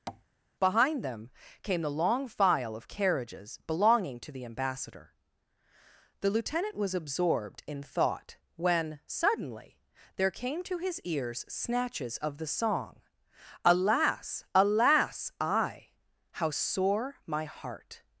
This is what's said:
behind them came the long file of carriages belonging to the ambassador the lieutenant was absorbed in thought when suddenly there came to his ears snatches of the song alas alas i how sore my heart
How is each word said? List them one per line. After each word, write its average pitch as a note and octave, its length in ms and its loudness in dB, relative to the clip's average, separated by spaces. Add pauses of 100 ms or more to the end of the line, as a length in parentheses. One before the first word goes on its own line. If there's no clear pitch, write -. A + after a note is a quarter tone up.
(600)
behind A3+ 440 4
them A#2 260 -6 (320)
came F3 200 0
the D3+ 80 0
long G3 360 0
file D3+ 480 2
of A2 140 -10
carriages C#3 800 -2
belonging F3 540 2
to - 120 -12
the C3 120 -8
ambassador A#2+ 680 -6 (1040)
the G3+ 100 4
lieutenant D4+ 460 0
was G3 180 0
absorbed D3 720 0
in C#3+ 160 -6
thought - 540 0 (200)
when E3 500 0
suddenly - 760 -2 (360)
there F#3+ 140 2
came C#4 340 -6
to F4+ 140 -4
his F4+ 240 -4
ears C3 460 -4
snatches A#3+ 680 -4
of D3 200 -4
the D#3 80 -4
song D3+ 560 -2 (640)
alas F#3 800 2 (100)
alas G#3 760 4 (100)
i D#3 500 -2 (420)
how D#3+ 180 0
sore G3+ 760 -2
my D#3 180 -2
heart - 580 -12 (180)